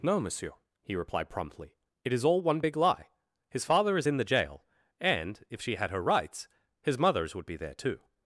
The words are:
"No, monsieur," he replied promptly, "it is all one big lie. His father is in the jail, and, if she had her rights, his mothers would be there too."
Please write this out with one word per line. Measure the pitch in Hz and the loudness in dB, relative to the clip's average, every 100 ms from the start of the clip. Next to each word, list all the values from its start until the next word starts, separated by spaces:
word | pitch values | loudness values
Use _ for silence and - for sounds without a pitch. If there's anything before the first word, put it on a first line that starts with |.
"No, | 156 202 | 2 0
monsieur," | 95 - 80 - _ _ | 0 -4 -8 -10 _ _
he | - | -6
replied | 95 82 87 80 | -4 -2 -4 -4
promptly, | - 78 - 73 _ _ _ | -6 -8 -10 -16 _ _ _
"it | 127 | -4
is | 123 | 2
all | 139 180 | 4 4
one | 165 156 | 2 0
big | 156 151 | 0 2
lie. | 180 - - _ _ _ _ | 2 2 -8 _ _ _ _
His | 127 | -6
father | - 170 208 190 | 4 4 4 2
is | |
in | 147 139 | 2 0
the | |
jail, | 107 131 76 73 _ _ _ _ | 2 2 2 -6 _ _ _ _
and, | 175 110 82 110 - | -2 0 -4 -10 -14
if | 117 | -8
she | - | -6
had | 98 101 | -2 -2
her | 95 | 0
rights, | 95 202 78 - - _ _ _ | 2 0 0 -12 -16 _ _ _
his | - 135 | -2 4
mothers | 180 113 80 | 4 4 -2
would | 98 | -6
be | 80 85 | -10 -8
there | 76 | -8
too." | - - - _ _ | -4 -4 -4 _ _